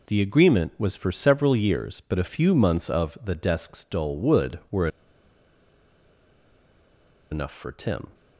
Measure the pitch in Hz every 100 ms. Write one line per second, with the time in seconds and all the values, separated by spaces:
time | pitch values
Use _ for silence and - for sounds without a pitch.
0 | - 104 101 143 180 107 80 - 104 -
1 | 95 - 147 139 143 123 101 71 53 -
2 | _ 90 87 - 175 170 95 85 - 78
3 | 80 - 104 80 90 85 - - - 85
4 | 78 73 120 120 65 - _ 98 82 -
5 | _ _ _ _ _ _ _ _ _ _
6 | _ _ _ _ _ _ _ _ _ _
7 | _ _ _ 78 71 - 67 - - 73
8 | - _ _